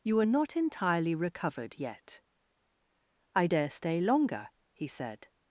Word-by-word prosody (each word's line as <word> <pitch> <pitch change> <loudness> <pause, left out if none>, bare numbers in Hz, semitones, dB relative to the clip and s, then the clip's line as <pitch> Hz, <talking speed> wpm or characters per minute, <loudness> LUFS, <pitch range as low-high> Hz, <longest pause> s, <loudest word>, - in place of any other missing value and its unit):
"You 220 0 +3
are 220 - +6
not 285 +9 +3
entirely 175 - +1
recovered 160 -7 -4
yet." - - -9 1.1
"I 185 -2 +5
dare 155 -5 +2
stay 165 +2 -2
longer," 265 +8 +2 0.2
he - - -7
said. - - -9
175 Hz, 130 wpm, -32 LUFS, 165-235 Hz, 1.1 s, are